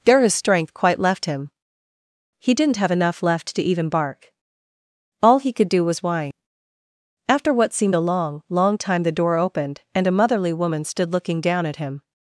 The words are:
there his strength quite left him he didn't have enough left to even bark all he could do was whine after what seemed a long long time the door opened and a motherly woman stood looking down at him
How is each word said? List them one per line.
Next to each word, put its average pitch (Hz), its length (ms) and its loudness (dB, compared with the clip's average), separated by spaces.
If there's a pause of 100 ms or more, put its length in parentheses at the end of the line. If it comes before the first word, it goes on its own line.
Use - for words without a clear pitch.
there 262 160 8
his 220 120 4
strength 175 400 0
quite - 260 0
left 190 260 0
him 143 240 -8 (880)
he 254 140 2
didn't 277 240 2
have 196 140 0
enough 175 300 0
left 170 340 -2
to 190 60 -2
even 170 280 -2
bark 147 420 -6 (920)
all 240 160 6
he 269 160 -2
could 196 160 2
do 180 160 2
was 170 160 -2
whine 165 300 -4 (1000)
after 285 240 2
what 233 200 2
seemed 196 220 0
a 165 80 2
long 170 480 -2
long 190 300 2
time 175 240 -2
the 165 100 0
door 170 240 0
opened 151 440 -4 (140)
and 185 120 0
a 180 60 2
motherly 202 400 0
woman 160 320 -4
stood 170 280 -4
looking 175 280 -4
down 175 260 -2
at 147 100 -8
him 139 240 -10 (220)